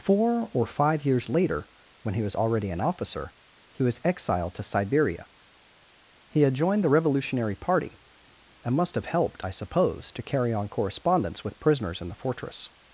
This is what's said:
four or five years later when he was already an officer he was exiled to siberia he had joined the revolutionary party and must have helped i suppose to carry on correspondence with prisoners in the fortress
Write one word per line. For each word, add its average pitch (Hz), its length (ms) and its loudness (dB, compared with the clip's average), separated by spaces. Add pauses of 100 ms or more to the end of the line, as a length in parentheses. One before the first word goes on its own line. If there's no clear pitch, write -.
four 226 500 2
or 120 140 2
five 147 400 0
years 127 240 2
later 156 380 0 (340)
when 104 140 -2
he 110 80 0
was 104 120 -2
already 110 360 0
an 87 100 -2
officer 107 520 -4 (380)
he - 120 -2
was 123 200 2
exiled 90 520 0
to - 80 -8
siberia 101 640 0 (1000)
he 156 140 2
had 135 140 4
joined 190 280 2
the 165 60 2
revolutionary 135 680 2
party - 440 -2 (680)
and 123 100 0
must 170 200 2
have 107 100 -2
helped - 400 -2
i 92 60 -4
suppose - 600 -2
to 120 100 -10
carry 123 320 -2
on 104 160 -4
correspondence 110 760 -2
with - 160 -8
prisoners 123 400 0
in - 80 -8
the 87 60 -8
fortress - 560 -8 (240)